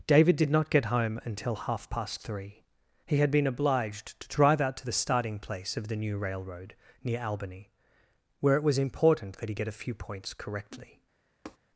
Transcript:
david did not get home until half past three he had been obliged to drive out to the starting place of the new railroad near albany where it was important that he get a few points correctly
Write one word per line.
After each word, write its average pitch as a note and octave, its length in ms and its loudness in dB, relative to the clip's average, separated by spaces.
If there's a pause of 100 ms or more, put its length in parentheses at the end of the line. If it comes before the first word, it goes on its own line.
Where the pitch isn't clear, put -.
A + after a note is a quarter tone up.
david D#3 280 8
did C#3+ 140 2
not D#3 200 2
get C3+ 160 4
home A2+ 380 0
until A2+ 320 -4
half - 340 -6
past - 320 -6
three G2+ 420 -8 (420)
he D3 120 0
had C#3+ 140 2
been C#3+ 160 2
obliged B2 720 -2
to - 80 -14
drive D3 340 4
out C3 160 -4
to - 80 -14
the A#2+ 60 -4
starting A2+ 480 0
place F#2+ 360 -8
of G#2+ 120 -4
the A2 80 -4
new G#2+ 220 -2
railroad F#2+ 580 -8 (280)
near A#2+ 180 -2
albany G2+ 500 -8 (680)
where C#3 160 6
it D3+ 80 0
was C#3 140 4
important C#3 600 2
that A2 120 -6
he G#2 60 -4
get G#2+ 120 -4
a G#2 40 -6
few - 220 -8
points - 400 -10
correctly - 680 -12 (760)